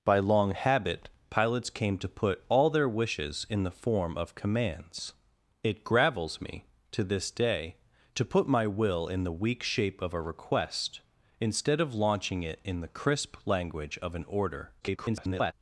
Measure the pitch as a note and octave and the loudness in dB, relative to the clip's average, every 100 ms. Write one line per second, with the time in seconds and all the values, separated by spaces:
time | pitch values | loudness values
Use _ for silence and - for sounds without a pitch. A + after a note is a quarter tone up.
0 | - G2+ G2 G#2+ G2+ F#2+ C3 C3+ F#2 - | 6 6 6 4 4 2 2 2 0 -6
1 | - - _ - A2+ B2 - - G#2 F#2+ | -8 -20 _ 0 2 0 -4 -2 0 0
2 | G2 - G#2 F#2 - B2 D#3 D#3 C#3 A2 | -4 0 0 0 2 4 4 4 0 0
3 | A#2 - D2+ D2+ - G#2 F#2 - B2 G#2+ | -2 -2 -6 -6 -4 -2 -2 -2 0 0
4 | E2+ D#2+ E2+ - G2+ A2 A2+ D2+ D#2+ - | 0 -4 -6 -4 -2 0 -2 -4 -12 -14
5 | - - _ _ _ _ A2+ G2+ - A2+ | -14 -16 _ _ _ _ -4 -4 2 4
6 | D#3 A2 E2 - - D#2+ - _ _ - | 4 2 -6 -6 -10 -12 -16 _ _ -4
7 | F#2+ G2 - - A#2+ F#2 E2 - _ _ | 0 -2 -2 0 0 0 -4 -12 _ _
8 | _ - A#2+ F#3+ D#3+ B2 G#2+ G2 G#2+ F2 | _ -4 2 2 4 2 2 2 2 2
9 | D#2+ F#2 F2+ E2 A2 A#2+ - - G2 - | -2 -2 -2 0 -2 -2 -4 0 0 -2
10 | F2+ E2+ E2 D#2+ - C3 D#2+ - - - | -4 -4 -6 -10 -2 0 0 -6 -8 -10
11 | _ _ _ _ A2+ - - D3+ D#3+ A2+ | _ _ _ _ -2 0 0 2 0 2
12 | G#2 G#2 - F#2 E2 - - F2 E2 - | 2 2 0 -4 -4 -6 -6 -6 -6 -2
13 | C#3 C#3+ - - - F#2+ F2 D#2 D2+ - | 0 0 -4 -8 -2 0 0 -6 -8 -8
14 | F2 E2+ - G2+ F#2+ C#2+ - - - F#2+ | -6 -6 -4 -2 -2 -4 -12 -8 -6 -4
15 | - A2 F#2+ F#2 G2 - | -4 -4 -4 0 -2 0